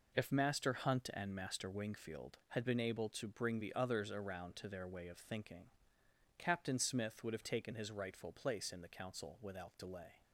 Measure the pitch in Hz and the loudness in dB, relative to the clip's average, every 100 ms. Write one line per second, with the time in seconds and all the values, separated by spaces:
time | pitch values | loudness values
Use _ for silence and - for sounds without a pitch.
0 | _ - - 139 139 143 139 123 139 131 | _ 0 4 4 4 4 2 2 4 2
1 | - - 101 98 95 - 95 98 104 101 | 0 -4 -2 -2 -2 -4 -2 -2 -2 -4
2 | - 73 64 - _ 127 120 120 117 113 | -6 -6 -8 -12 _ 0 4 4 4 2
3 | 110 - 110 - 117 113 104 - 127 113 | 0 0 -6 0 2 2 0 2 4 4
4 | 104 101 98 90 90 - 104 95 92 92 | 2 -2 -2 -2 -4 -6 -6 -4 -4 -4
5 | 87 87 - 113 104 90 90 - - _ | -6 -8 -4 -4 -4 -12 -14 -20 -20 _
6 | _ _ _ - - 175 - 127 - 127 | _ _ _ -2 2 2 4 2 4 4
7 | 110 - 113 110 - 120 110 107 107 104 | 2 0 -2 -2 0 0 0 -4 -2 -2
8 | 95 - 87 - 143 104 - 90 85 - | -2 -4 -8 -2 0 0 -2 -6 -10 -6
9 | 92 - 76 - 101 95 87 - 92 90 | -6 -6 -8 -6 -6 -6 -8 -8 -6 -6
10 | 82 - _ | -10 -16 _